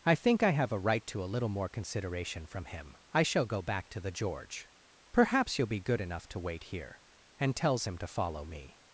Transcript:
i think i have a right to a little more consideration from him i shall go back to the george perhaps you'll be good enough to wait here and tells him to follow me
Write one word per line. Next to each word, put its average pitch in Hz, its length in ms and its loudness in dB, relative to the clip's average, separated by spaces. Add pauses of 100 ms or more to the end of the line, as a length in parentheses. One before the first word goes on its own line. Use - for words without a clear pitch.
i 170 120 6
think 240 260 4
i 214 80 6
have 139 220 2
a 107 80 0
right 110 280 2
to 101 160 -2
a 92 60 -2
little 117 200 0
more 98 200 0
consideration 90 800 -4
from 90 180 -8
him 73 320 -12 (160)
i 160 80 6
shall 156 240 2
go 104 160 -2
back 95 280 -2
to 101 120 -8
the 92 100 -4
george 85 580 -6 (420)
perhaps 240 480 4
you'll 127 80 2
be 107 120 -2
good 110 220 0
enough 87 280 -6
to - 100 -6
wait 85 260 -6
here - 380 -10 (360)
and 135 160 2
tells 135 300 0
him 90 140 -4
to 98 100 -6
follow 78 380 -2
me 76 340 -14 (140)